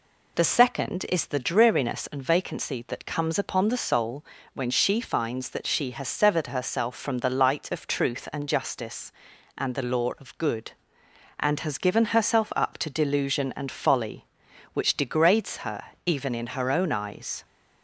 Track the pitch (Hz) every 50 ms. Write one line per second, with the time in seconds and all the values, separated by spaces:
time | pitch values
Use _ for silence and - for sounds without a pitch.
0 | _ _ _ _ _ _ _ - 170 - - - 240 247 - - 127 - - 185
1 | - - - 170 - _ - 143 - - 165 202 233 233 190 156 123 117 - -
2 | - - - 139 131 - 165 185 - - 165 - - - 143 117 120 - 101 -
3 | - - - - 165 160 160 - 196 - - 185 202 214 247 247 - - - 120
4 | 113 113 123 147 _ - - - - - _ 139 131 123 123 - - - 202 233
5 | 233 - - 127 113 113 123 131 127 - - 147 - - - - 147 127 117 143
6 | 135 - - - 214 208 175 170 147 - 127 127 127 - - 135 117 123 - -
7 | - 147 131 123 - 127 127 135 131 131 147 - - - - - - - - -
8 | 175 127 120 - - - - 147 143 139 151 135 - - - - 123 113 - -
9 | - - _ - - - - - - _ _ - 135 131 120 135 123 123 127 123
10 | 120 123 - - 135 - - _ 165 151 120 110 - - - _ _ _ _ _
11 | _ _ _ - - - _ - - 147 147 147 - 156 139 - - 185 180 226
12 | 226 - - 190 - - - 226 220 - - - 131 - - - - 165 - -
13 | 151 143 143 143 139 139 - - 135 135 - - 139 135 - - - 156 139 123
14 | 117 107 107 110 _ _ _ _ _ _ - - - _ _ 143 127 - - -
15 | 139 120 - 156 160 170 202 220 202 - - - - 117 107 - - - - _
16 | _ - 156 135 131 135 120 117 120 117 - 135 127 127 135 165 190 170 120 104
17 | 104 104 - - - - - - - _ _ _ _ _ _ _